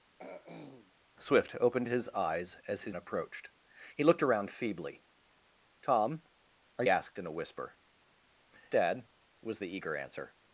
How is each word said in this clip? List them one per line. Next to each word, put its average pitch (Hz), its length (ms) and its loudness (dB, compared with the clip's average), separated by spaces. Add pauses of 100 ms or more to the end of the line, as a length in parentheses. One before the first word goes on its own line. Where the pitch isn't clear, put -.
(1160)
Swift - 420 2
opened 123 280 2
his 120 220 0
eyes 85 480 -2 (100)
as 104 140 -4
his 98 140 -8
approached. - 560 -6 (460)
He 147 80 0
looked 170 180 6
around 107 280 2
feebly. 85 540 -6 (760)
"Tom 131 420 2 (560)
are 123 100 2
asked 87 280 2
in 92 100 -8
a 80 100 -6
whisper. - 420 -8 (920)
"Dad," 110 380 2 (340)
was 110 200 -6
the 95 80 -2
eager 85 260 -4
answer. 69 400 -8 (180)